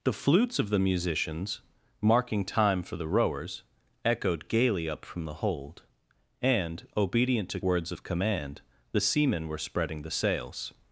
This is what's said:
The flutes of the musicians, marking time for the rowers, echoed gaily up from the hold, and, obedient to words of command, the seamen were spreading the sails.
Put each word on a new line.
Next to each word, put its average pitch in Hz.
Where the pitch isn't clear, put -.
The 123
flutes 208
of 104
the 101
musicians, 87
marking 110
time 98
for 87
the 85
rowers, 82
echoed 101
gaily 110
up 76
from 82
the 78
hold, 78
and, 95
obedient 117
to 98
words 90
of 87
command, 87
the 104
seamen 113
were 78
spreading 80
the 78
sails. 78